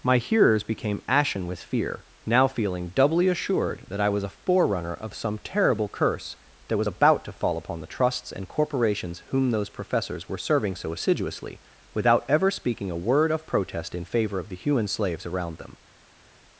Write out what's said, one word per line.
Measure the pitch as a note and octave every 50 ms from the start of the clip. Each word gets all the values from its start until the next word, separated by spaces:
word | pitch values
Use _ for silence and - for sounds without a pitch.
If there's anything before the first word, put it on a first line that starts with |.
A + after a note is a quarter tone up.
| -
My | B2+ B2+
hearers | B2 - - A3 A3+ G3 B2+ A2 G#2+ -
became | - A2+ - - A2 G#2 G2 -
ashen | - B2+ C#3+ D3 - - G2 F2+
with | F2 F2+ -
fear, | - - - A#2+ F2 - G1+ - - - - _ -
now | A2+ A#2 B2+ C3+
feeling | C3 - - G#2+ G2 F2+ F2+ F2 F2
doubly | F2+ - C3 D3+ D#3+ E3+ F3+
assured | F#3 F3+ - - - F#3+ D3+ G2 E2+ - - -
that | - F#2+ G2
I | G#2 G#2
was | G2+ G#2 G2
a | G2 -
forerunner | - - - F3+ F#3 E3+ B2 G2+ F2+ E2+ E2+ E2+
of | - - A2+ -
some | - - A2 G#2+
terrible | G#2+ - - - G#3 G3 D3 A#2+ G2+ G#2+
curse | G2+ - - D3+ A#2+ E2+ F2 - - - - - - - - - -
that | A#2
was | G#2 G#2+
about | G#2 F#2+ - C#3+ D#3 D3+ - -
to | G#2
fall | F#2+ - - F#2 E2 E2
upon | - - F2 E2
the | D#2+ -
Trusts | - - C3 B2+ - - - -
and | - - F#2+ -
corporations | - - D3+ D3 - B2+ A#2+ G#2+ G#2 - - F2 E2+ - - -
whom | C3+ C3+ C3+ B2+
those | A#2 G#2+ G2+ -
professors | - - G2+ - - A#2 - - F2 E2+ - -
were | G2 F#2+
serving | - - D3+ C#3 A2 G2 F#2
so | - - D#2+
assiduously, | E2 - - F#3+ F3+ B2+ F#2+ - G2+ - - A1 - - _ - - - - - -
without | G#2+ G2+ A#2 A#2+ - - -
ever | C#3 D#3+ F#3 F#3+
speaking | - - - B2+ A#2 - G2+ F#2+
a | E2+
word | E2+ F2 G#2+ C3 D3 D#3 D#3+
of | D#3 D#3 -
protest | - - A2 F#2+ - - E2+ E2 -
in | - F2+
favor | F2 - - A#2 A2 G#2 G2+
of | F#2+ E2 G#2+
the | F#2+
human | F2+ - C#3+ D3 B2 G#2+
slaves | G2 - - G#2+ F#2 E2+ D#2+ -
around | F2 F2 F#2 F2 E2+ D#2+ -
them. | - - - - - - - - - _ _ _ - - _ - - - _